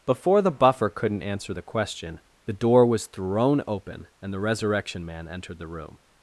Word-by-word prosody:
Before 180 +10 +3
the 190 -2 +2
Buffer 130 -6 +3
couldn't 105 -2 -4
answer 100 0 -7
the 90 -2 -9
question, - - -6 0.2
the 115 - -6
door 120 +4 +5
was 115 -2 -1
thrown 115 +10 0
open, 105 -3 -9 0.2
and 100 0 -9
the 95 - -7
Resurrection 105 -4 -3
Man 80 0 -13
entered 90 0 -13
the 85 - -13
room. 80 -2 -14
105 Hz, 185 wpm, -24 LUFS, 95-120 Hz, 0.2 s, door